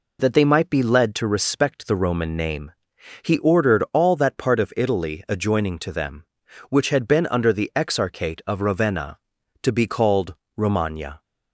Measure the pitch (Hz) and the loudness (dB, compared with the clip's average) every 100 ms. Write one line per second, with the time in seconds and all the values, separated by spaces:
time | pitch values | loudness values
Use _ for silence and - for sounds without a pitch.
0 | _ _ 131 151 143 147 165 139 120 123 | _ _ 2 4 4 2 2 0 2 4
1 | 117 104 110 104 - - 143 - - 98 | 2 0 -2 0 -2 -2 -4 -4 -4 0
2 | 90 85 82 80 80 76 73 _ _ _ | 0 -2 -4 -4 -4 -6 -10 _ _ _
3 | - - - 165 151 175 135 107 - 147 | -20 -12 -2 0 4 4 4 4 2 2
4 | 180 165 135 - 131 117 101 - 120 104 | 2 2 0 0 0 0 0 -2 -2 -2
5 | 82 78 - 98 101 107 101 85 - 82 | -4 -8 -8 -4 0 0 -2 -6 -8 -6
6 | 73 71 _ _ _ - - 139 - 143 | -6 -10 _ _ _ -20 -2 0 2 -2
7 | 113 151 170 120 113 101 104 - 156 - | 2 0 2 2 2 2 -2 -4 -4 -2
8 | 95 - 82 80 - 98 101 92 110 90 | -4 -4 -6 -6 -8 -2 -2 0 -2 -2
9 | 71 - _ _ _ _ - 113 113 - | -8 -14 _ _ _ _ -2 0 -2 2
10 | 110 98 87 - _ - 104 101 80 78 | 2 2 -2 -12 _ -4 0 0 -2 -6
11 | 71 73 _ _ _ | -10 -14 _ _ _